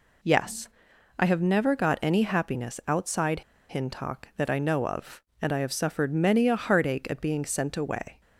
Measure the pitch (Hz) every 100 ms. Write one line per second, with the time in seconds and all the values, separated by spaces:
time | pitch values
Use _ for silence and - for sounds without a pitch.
0 | _ _ 160 151 - - - _ _ _
1 | _ - 180 175 180 196 262 277 165 -
2 | 156 190 214 190 165 127 120 - - 156
3 | - - 156 156 - _ _ 139 131 -
4 | 135 135 - - 139 139 143 151 120 50
5 | - - _ _ 156 143 135 - 160 -
6 | 143 156 180 220 240 233 - 190 147 131
7 | - 143 156 151 143 - 139 160 143 110
8 | - - _